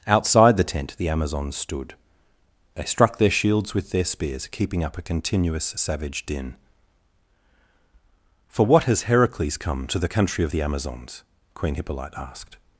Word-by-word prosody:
Outside 110 +1 +7
the 90 - +4
tent 70 -5 -6
the 85 - -2
Amazons 75 -3 -3
stood; 70 -2 -6 0.8
they - - -9
struck - - +3
their 105 - +6
shields 105 0 +1
with 100 - -3
their 90 0 +1
spears, 75 -6 -4
keeping 85 - -3
up 80 +1 -7
a 90 - -11
continuous 85 -2 -2
savage 75 -2 -4
din. 65 -4 -7 1.9
"For - - +2
what 165 +3 +6
has 115 -9 +2
Heracles 115 -10 +2
come 70 -6 -6
to 95 - -2
the 90 - -1
country 95 -2 0
of 75 - -7
the 80 - -1
Amazons?" 65 -4 -7 0.3
Queen - - -3
Hippolyte - - -8
asked. - - -13
85 Hz, 155 wpm, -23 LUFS, 75-100 Hz, 1.9 s, Outside